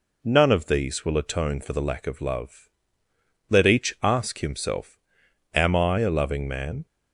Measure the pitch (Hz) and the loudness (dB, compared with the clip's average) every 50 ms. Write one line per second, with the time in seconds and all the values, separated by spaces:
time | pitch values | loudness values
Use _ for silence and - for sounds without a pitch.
0 | _ _ _ _ _ 110 123 143 151 135 110 85 - - 76 71 69 65 - - | _ _ _ _ _ 2 4 4 6 6 4 2 2 0 0 0 0 -4 -6 -6
1 | - 82 78 78 73 - - 87 80 73 71 69 - - - 73 71 71 64 - | -4 -2 -2 -2 -2 -2 -4 -4 -2 -2 -4 -6 -6 -6 -6 -4 -4 -4 -6 -6
2 | - 71 67 - 71 69 65 62 58 - - - _ _ _ _ _ _ _ _ | -8 -10 -8 -6 -6 -6 -4 -6 -8 -12 -16 -20 _ _ _ _ _ _ _ _
3 | _ _ _ _ _ _ _ _ _ _ 107 98 92 95 110 120 - - - _ | _ _ _ _ _ _ _ _ _ _ 4 6 6 6 4 4 0 -6 -8 _
4 | - 101 117 127 - - - - - 73 69 - - - 50 50 - - _ _ | 0 0 0 0 -2 -6 -8 -8 -8 -8 -8 -6 -6 -6 -6 -6 -8 -12 _ _
5 | _ _ _ _ _ _ _ _ _ _ - 78 82 87 90 87 87 87 92 107 | _ _ _ _ _ _ _ _ _ _ 0 0 2 2 2 2 2 2 0 0
6 | 117 101 82 76 71 69 71 71 69 67 65 65 67 73 101 143 165 _ _ _ | 0 0 0 0 -2 -2 -4 -6 -6 -6 -6 -8 -8 -8 -8 -10 -12 _ _ _
7 | _ _ | _ _